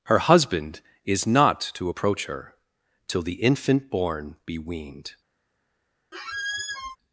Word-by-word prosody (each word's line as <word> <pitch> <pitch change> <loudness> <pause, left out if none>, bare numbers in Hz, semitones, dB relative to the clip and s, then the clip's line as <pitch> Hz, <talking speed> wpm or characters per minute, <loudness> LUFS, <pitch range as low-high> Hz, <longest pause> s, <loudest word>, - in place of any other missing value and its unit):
Her - - +4
husband 135 - +4 0.2
is 100 +1 0
not 140 +6 +5
to 90 - -4
approach 100 +3 -2
her, - - -11 0.5
till - - -2
the 90 +4 -7
infant 135 +1 +2
born 80 - -4
be 85 -1 -7
weaned. 75 -3 -11
90 Hz, 110 wpm, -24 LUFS, 80-135 Hz, 0.5 s, not